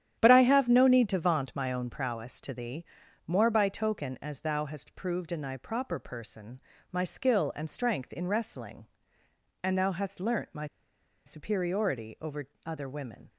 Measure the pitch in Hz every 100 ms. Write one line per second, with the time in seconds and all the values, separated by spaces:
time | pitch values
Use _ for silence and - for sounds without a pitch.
0 | _ _ 233 254 247 277 240 240 262 254
1 | 233 185 170 156 135 147 131 127 123 -
2 | 131 117 117 - - 120 120 143 - -
3 | - _ - 185 226 214 202 - 220 208
4 | 131 127 151 143 160 151 147 151 - -
5 | 180 175 170 165 139 131 - 226 262 151
6 | - 120 113 113 104 127 _ _ _ 180
7 | 180 - 262 220 147 - 156 - 247 165
8 | - - 180 208 220 139 107 - 110 _
9 | _ _ _ _ _ _ 190 185 190 175
10 | 196 - 202 220 - 147 151 _ _ _
11 | _ _ - 151 - 202 175 190 208 120
12 | 110 - 156 147 139 _ 165 151 135 143
13 | 131 - -